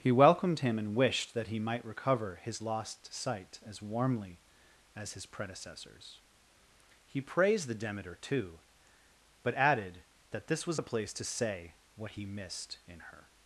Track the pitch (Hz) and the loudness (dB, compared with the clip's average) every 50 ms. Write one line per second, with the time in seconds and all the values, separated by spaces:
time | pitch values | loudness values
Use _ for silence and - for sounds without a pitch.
0 | - 127 123 123 139 151 175 - - 180 165 - 139 123 110 110 107 107 104 120 | 4 6 8 10 10 10 10 8 4 2 2 2 2 0 0 0 0 0 4 4
1 | 131 113 - - - - - 117 110 98 110 110 107 113 117 120 117 113 107 - | 4 4 4 0 -4 -2 -4 -6 -4 -2 -4 -4 -2 -2 -4 -4 -6 -10 -12 -2
2 | - 135 135 110 110 98 87 85 - 117 107 - 107 110 110 110 107 - - - | 2 2 2 2 0 -6 -8 -8 -8 -8 -8 -4 -4 -2 -2 -2 -4 -6 -12 -14
3 | - - - - - 135 117 98 92 - - - - 113 101 - 107 104 107 117 | -16 -14 -12 -6 -4 -4 -4 -4 -8 -14 -18 -18 -14 -14 -12 -10 -8 -4 -2 0
4 | 127 131 127 110 101 92 87 - _ - - - - - - - _ _ _ 107 | 2 2 2 0 -2 -10 -14 -18 _ -20 -20 -20 -20 -20 -20 -20 _ _ _ -12
5 | 107 - - 98 - - - - 104 95 92 - - 90 82 - - - - - | -10 -10 -10 -12 -14 -12 -8 -8 -8 -8 -8 -12 -14 -14 -14 -16 -16 -18 -18 -20
6 | - - - - _ _ _ _ _ _ _ - - _ - - - _ - _ | -20 -20 -20 -20 _ _ _ _ _ _ _ -20 -20 _ -20 -20 -20 _ -20 _
7 | _ _ - 139 127 - - 170 185 202 220 214 156 123 113 104 110 110 104 101 | _ _ -6 -6 -6 -2 2 4 4 4 4 2 0 -4 -6 -4 -4 -6 -6 -6
8 | 87 90 85 - - - 139 131 101 87 80 80 - _ _ - - - - _ | -8 -10 -12 -12 -4 -2 -2 -2 -2 -4 -10 -16 -20 _ _ -20 -20 -20 -20 _
9 | _ - - _ _ _ _ _ - 123 120 123 135 147 143 113 101 92 87 90 | _ -20 -20 _ _ _ _ _ -4 -2 2 4 6 6 6 4 0 -6 -12 -14
10 | - _ _ _ _ _ - 107 - - 160 160 - 175 165 147 131 - - 113 | -20 _ _ _ _ _ -8 -8 -2 -2 -2 -2 0 -2 -2 -2 -2 -2 -2 -2
11 | 104 95 - - 107 - - - 123 110 101 90 85 82 - - - - _ 104 | -2 -4 -6 -8 -6 -6 -2 -2 0 0 -2 -4 -8 -14 -16 -20 -20 -20 _ -12
12 | 110 104 - 107 104 98 101 104 95 87 - - - - - - _ - 87 80 | -10 -10 -8 -8 -8 -6 -6 -8 -8 -8 -10 -12 -10 -12 -14 -16 _ -18 -18 -16
13 | - - - 78 - - _ - _ | -16 -16 -18 -18 -20 -20 _ -20 _